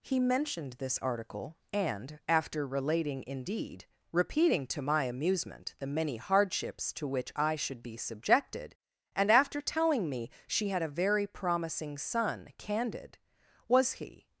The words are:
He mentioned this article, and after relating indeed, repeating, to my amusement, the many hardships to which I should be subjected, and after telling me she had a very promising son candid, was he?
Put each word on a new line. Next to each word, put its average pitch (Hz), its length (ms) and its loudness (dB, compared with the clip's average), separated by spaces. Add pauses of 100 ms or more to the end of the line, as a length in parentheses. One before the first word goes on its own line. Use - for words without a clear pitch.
He 262 180 0
mentioned 254 540 0
this 127 260 -4
article, 113 580 -4 (140)
and 147 560 -2
after 156 400 2
relating 139 600 0
indeed, 131 580 -6 (260)
repeating, 180 560 2
to - 140 -6
my 143 240 2
amusement, 127 760 -2
the 135 80 -4
many 147 300 0
hardships 190 760 0
to - 140 -4
which 131 280 -2
I 156 200 2
should 123 280 -6
be 113 140 -8
subjected, 113 800 0 (400)
and 202 160 4
after 285 300 4
telling 294 480 2
me 123 200 -4 (180)
she - 220 0
had 190 120 0
a 165 60 2
very 202 400 2
promising 165 720 -2
son 147 600 -2
candid, 208 600 -4 (500)
was 254 260 6
he? - 340 -12 (140)